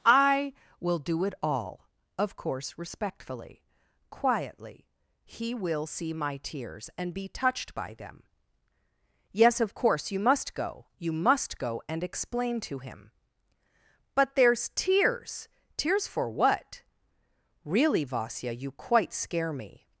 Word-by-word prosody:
I 275 +3 +7 0.3
will 175 -1 0
do 165 +4 -1
it 200 - -2
all, - - -2 0.3
of 205 -1 -1
course, 130 +1 -5
respectfully, 185 +4 -8 0.5
quietly; - - -2 0.4
he 230 +1 -6
will 165 -10 -2
see 160 +1 -5
my 145 -3 -3
tears 125 -6 -8
and 180 -1 -4
be 195 +1 -6
touched 255 +5 -1
by - - -6
them...."" - - -15 1.1
Yes, 235 +3 +6
of 220 -3 0
course, 220 -11 +2
you 195 - -2
must 265 +7 +3
go, - - -6
you 170 -3 -3
must 240 - +3
go 115 -3 -4
and 160 +2 -4
explain 240 +5 -2
to 140 -9 -6
him.... 130 0 -14 1.0
But 275 0 +4
there's 240 -2 +6
tears! 400 +6 +2 0.3
Tears 390 +6 +2
for - - -2
what? - - +2 0.8
Really, 220 - +3
Vasya, 120 -2 -4
you 135 +3 -7
quite 210 - +2
scare 165 -2 -2
me." 135 - -11
190 Hz, 130 wpm, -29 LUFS, 150-245 Hz, 1.1 s, I